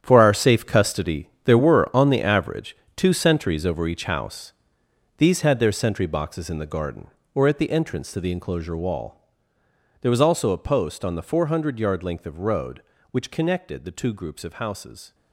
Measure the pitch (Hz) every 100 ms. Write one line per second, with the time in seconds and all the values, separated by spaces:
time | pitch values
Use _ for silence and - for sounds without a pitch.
0 | - 127 107 101 139 113 - 113 101 -
1 | 87 76 78 _ - 120 151 139 - 127
2 | 143 131 98 104 - - - - _ -
3 | 185 170 170 151 - 78 87 80 82 85
4 | - 78 50 - - _ _ _ _ _
5 | _ _ 160 180 151 127 113 - 113 98
6 | 90 78 76 - 85 80 76 78 73 50
7 | - _ _ 135 139 151 156 160 156 82
8 | - 101 90 87 90 87 82 82 90 76
9 | 55 _ _ _ _ _ _ _ _ _
10 | 123 120 156 170 107 90 - 139 78 -
11 | 95 85 - 165 160 165 151 117 107 92
12 | 90 85 - 78 104 98 64 65 _ _
13 | _ 127 - - 165 180 - 67 80 -
14 | 123 101 82 76 85 - 113 101 - 107
15 | - _ _